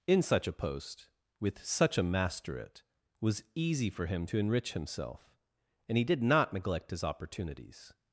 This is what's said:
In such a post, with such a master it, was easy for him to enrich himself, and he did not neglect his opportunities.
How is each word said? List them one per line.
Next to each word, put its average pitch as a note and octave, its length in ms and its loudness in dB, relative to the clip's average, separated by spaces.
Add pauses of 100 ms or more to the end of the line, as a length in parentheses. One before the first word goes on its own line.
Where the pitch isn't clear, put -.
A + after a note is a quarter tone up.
In F#3 140 8
such - 260 2
a E2 60 -2
post, - 560 -6 (300)
with G2+ 240 -2
such - 340 2
a F#2+ 60 4
master F2+ 540 0
it, - 260 -12 (360)
was A2 240 0 (100)
easy D#3+ 360 0
for F2 180 -4
him F2 180 -2
to A2 140 -2
enrich G#2+ 340 0
himself, - 640 -8 (520)
and A2+ 80 2
he A#2+ 80 4
did C3+ 180 0
not C#3 300 4
neglect F2+ 380 -2
his F2 120 -4
opportunities. D2 880 -8 (200)